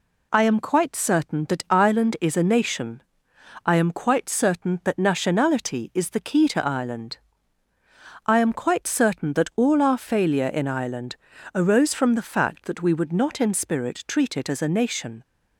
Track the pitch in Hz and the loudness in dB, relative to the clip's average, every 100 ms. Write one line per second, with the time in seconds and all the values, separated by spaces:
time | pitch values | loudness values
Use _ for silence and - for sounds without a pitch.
0 | _ _ _ 214 220 220 - 294 339 - | _ _ _ 2 2 2 2 0 0 -4
1 | - 175 - 151 151 175 - 185 208 220 | 0 0 0 -4 -2 -4 0 4 4 4
2 | 226 - 165 175 175 233 220 - 117 117 | 0 0 -2 2 2 2 0 -6 -8 -10
3 | _ _ _ _ - - - 170 170 - | _ _ _ _ -20 -8 0 2 2 0
4 | - 262 - - 208 175 180 180 - - | 0 0 -2 -2 0 0 -4 -2 -2 0
5 | 190 175 185 180 311 277 - 127 113 - | 0 2 0 2 2 0 -2 -8 -4 -4
6 | 180 220 - 302 311 165 139 135 123 117 | -4 -6 0 2 2 2 -2 -4 -4 -8
7 | 113 - _ _ _ _ _ _ _ _ | -12 -16 _ _ _ _ _ _ _ _
8 | - - - 226 226 226 - 349 - - | -20 -8 0 2 2 0 -2 -2 -2 0
9 | 220 180 151 147 165 - 262 302 277 254 | 0 2 -2 0 0 2 2 4 2 0
10 | - 220 180 139 131 156 139 131 127 123 | -2 0 2 0 0 -2 -2 -4 -4 -6
11 | 123 - _ - - - 180 214 302 - | -10 -14 _ -20 -8 -2 4 4 2 2
12 | 247 233 - 202 127 - - - 175 160 | 2 2 -2 -2 -2 -2 -10 -2 0 0
13 | 160 175 285 - 220 190 - 147 123 - | 0 0 -2 0 -2 -2 -2 -2 -4 -6
14 | - 302 269 143 127 139 151 190 240 - | -4 -2 -2 -2 -4 -4 -2 0 -2 -4
15 | 120 113 _ _ _ | -10 -14 _ _ _